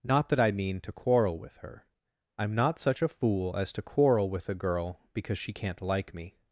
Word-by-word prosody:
Not 135 +4 +3
that 150 - +3
I 110 -3 +6
mean 95 -2 -3
to 100 +4 -10
quarrel 115 -10 +3
with - - -16
her. - - -16 0.5
I'm 105 +1 -2
not 150 +8 +2
such 135 +2 0
a 165 - +4
fool 100 - -1
as 95 -1 -2
to - - -6
quarrel 120 -5 +4
with 95 0 -6
a 100 - -2
girl 90 -1 -3
because - - -4
she - - -7
can't 95 -2 -7
like 95 0 -2
me. 85 +2 -13
100 Hz, 220 wpm, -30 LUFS, 95-120 Hz, 0.5 s, I